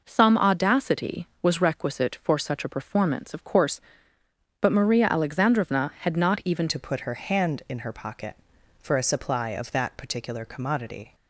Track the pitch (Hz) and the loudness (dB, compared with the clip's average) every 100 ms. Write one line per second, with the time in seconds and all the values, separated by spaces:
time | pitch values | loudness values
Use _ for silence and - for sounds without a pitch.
0 | - - 220 220 196 180 190 262 - - | -4 4 6 6 4 4 2 2 0 -2
1 | - - - _ 175 170 175 - 151 - | -2 -6 -12 _ 0 2 0 0 -6 -2
2 | 127 - - 151 - 147 - 135 - 202 | -2 -2 -2 -2 -2 -6 -4 -8 -2 0
3 | 180 131 - 170 - 196 143 - _ _ | 0 -2 -6 -14 0 2 2 -2 _ _
4 | _ _ _ _ _ _ 202 202 202 226 | _ _ _ _ _ _ 2 4 4 4
5 | 220 165 151 151 208 233 180 135 143 - | 4 2 -2 2 2 2 2 0 -2 -4
6 | 175 170 175 202 185 170 160 143 - 135 | -2 0 0 0 -2 -2 -2 -4 -6 -6
7 | - 120 - 196 175 139 - 123 113 - | -6 -8 -2 0 0 -2 -6 -8 -8 -10
8 | 110 - 107 - _ _ _ _ - 139 | -12 -10 -12 -12 _ _ _ _ -2 0
9 | 127 139 - 123 113 107 123 135 123 - | 0 -2 -2 -2 -2 -6 -4 -4 -4 -8
10 | - 123 - 117 113 - 127 147 113 101 | -10 -8 -6 -8 -10 -8 -4 -4 -6 -12
11 | 107 _ | -16 _